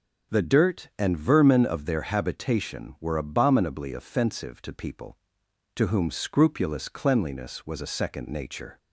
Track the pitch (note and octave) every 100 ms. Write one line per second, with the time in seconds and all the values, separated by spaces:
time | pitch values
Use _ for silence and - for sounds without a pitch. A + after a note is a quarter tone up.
0 | _ _ _ G#2+ E2 C#3 F#3 F3+ - -
1 | G2 E2 D#2 D#3 C#3+ B2+ A#2+ E2 D2+ D#2+
2 | - G#2+ F2 - - A2+ - A#1+ A1 -
3 | D#2+ D#2+ D2+ D#2 C3+ C3 E2+ C#2+ C#2 B1+
4 | - B2+ A#2 - B1+ A#1+ - - D2+ -
5 | A1 - _ _ _ _ _ - G2+ G#2
6 | E2+ - - - D#3 - E2+ D2 - -
7 | C#3 B2+ D#2 C2 B1+ - - D2+ D2 -
8 | F#2 D2 B1 D2+ C2 - A#1+ - _